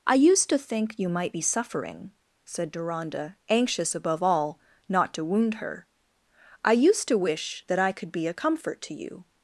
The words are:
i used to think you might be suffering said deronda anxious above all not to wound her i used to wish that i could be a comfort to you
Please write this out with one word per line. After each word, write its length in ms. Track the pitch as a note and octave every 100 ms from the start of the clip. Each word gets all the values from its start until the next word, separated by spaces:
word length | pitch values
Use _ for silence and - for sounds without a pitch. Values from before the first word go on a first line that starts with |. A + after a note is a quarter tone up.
| -
i 80 |
used 340 | C4 D4+ F#4+ -
to 80 | C#4+
think 400 | - A3 A3 -
you 120 | F3+
might 240 | F3 F3+
be 100 | E3
suffering 720 | - E3+ - D3+ E2 E2 F#3+ _ _ _
said 260 | - - E3+
deronda 680 | E3+ E3 E3 D#3+ C#3 D3+ - -
anxious 460 | A3+ B3 - E3
above 280 | E3 E3 D#3+
all 360 | F#3 E3+ D3+ - _ _ -
not 240 | F#3+ -
to 100 | -
wound 300 | D#3+ G3+ A3+
her 320 | A3 - - _ _ _ _ _ _ - -
i 100 | G#3+
used 360 | A#3 D4+ A4 -
to 100 | A3+
wish 460 | F3 D#3 - - -
that 120 | F3+
i 140 | F#3+
could 200 | - E3+
be 140 | E3+ D#3+
a 60 |
comfort 500 | F3 D#4 D#4+ - -
to 120 | -
you 300 | D#3 - - - _